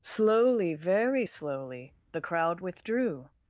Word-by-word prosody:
Slowly 220 -4 +4
very 210 - +1
slowly 135 -6 -6 0.2
the 165 - -5
crowd 170 +1 -1
withdrew. 185 - -4
175 Hz, 105 wpm, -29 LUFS, 150-225 Hz, 0.2 s, Slowly